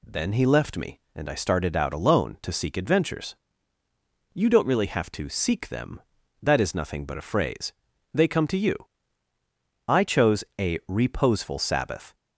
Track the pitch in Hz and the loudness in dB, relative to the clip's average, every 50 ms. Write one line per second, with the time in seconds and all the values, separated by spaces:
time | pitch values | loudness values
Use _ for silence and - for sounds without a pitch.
0 | - - - 80 80 92 107 123 131 127 139 151 143 - - - - - - _ | -20 -8 -6 -4 -2 -2 2 2 4 6 6 4 2 0 -6 -8 -8 -8 -10 _
1 | _ _ _ - 80 76 76 - - - 92 92 90 90 78 82 73 65 65 78 | _ _ _ -10 -8 -8 -8 -4 0 2 2 2 2 0 0 0 -2 0 -2 0
2 | 87 135 165 127 73 53 52 _ - - - - - 78 - 92 90 110 175 202 | 2 4 4 4 2 -2 -8 _ -8 -8 -6 -4 -6 -4 -4 -6 0 2 2 2
3 | 160 - - - - - - _ _ _ _ _ _ _ _ _ _ _ _ _ | 2 -2 -6 -10 -10 -14 -16 _ _ _ _ _ _ _ _ _ _ _ _ _
4 | _ _ _ _ _ _ _ 170 202 233 233 220 - 117 131 113 104 92 - 95 | _ _ _ _ _ _ _ 0 2 6 6 6 6 4 2 2 0 0 -2 -4
5 | 87 - - - 76 67 - - - - 240 - - - - 60 58 - - - | -4 -4 -8 -10 -10 -8 -6 -4 0 0 0 -2 -2 -10 -8 -10 -8 -10 -12 -16
6 | _ _ _ _ _ _ _ _ - 143 147 127 104 90 - 85 73 - - 73 | _ _ _ _ _ _ _ _ 2 2 4 4 4 0 0 -4 -4 -4 -6 -8
7 | 71 67 67 - - - - 104 82 64 - - - - _ _ _ _ _ _ | -8 -8 -10 -10 -10 -2 0 0 0 0 -4 -8 -12 -14 _ _ _ _ _ _
8 | _ _ - 131 165 160 - 165 156 147 - 190 208 196 - - - _ _ _ | _ _ 2 2 2 2 4 0 0 0 -2 -2 0 -2 -2 -4 -8 _ _ _
9 | _ _ _ _ _ _ _ _ _ _ _ _ _ _ _ _ _ - 135 180 | _ _ _ _ _ _ _ _ _ _ _ _ _ _ _ _ _ 2 2 2
10 | 208 - - 143 120 110 107 101 - _ _ - 101 90 85 - _ - 92 107 | 2 2 4 4 6 6 4 2 -2 _ _ -4 -2 -2 -2 -4 _ -4 0 0
11 | 123 123 - - 139 131 110 - - - 69 69 - - 85 67 62 - 57 - | 0 0 2 2 2 2 2 2 -2 -8 -6 -6 -4 -2 -2 -2 -2 -6 -10 -14
12 | - - _ _ _ _ _ | -14 -20 _ _ _ _ _